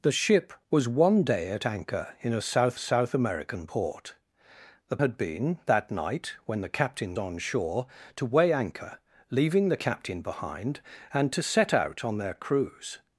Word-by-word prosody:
The 150 - +5
ship 185 +5 +4 0.2
was 145 -5 +4
one 170 - +6
day - - 0
at - - -4
anchor - - -4
in 120 - -1
a 110 - -1
South 125 +3 +2
South 120 +2 +1
American 125 -5 -2
port. - - -5 0.7
The - - -2
had 135 -5 +2
been, 140 - -2
that - - +3
night, - - -4
when 110 -2 -4
the 95 - -5
captain 90 - -2
on 90 -5 -5
shore, 125 +7 -2 0.3
to 135 - -3
weigh 160 +6 +5
anchor, 120 - -4 0.3
leaving 165 +9 +4
the 160 - 0
captain 95 - -3
behind, 130 - -6 0.3
and 140 -1 +1
to 175 - +1
set 215 +4 +3
out - - +1
on 110 -3 -2
their 95 -2 -4
cruise. 400 - -2
130 Hz, 170 wpm, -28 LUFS, 115-160 Hz, 0.7 s, one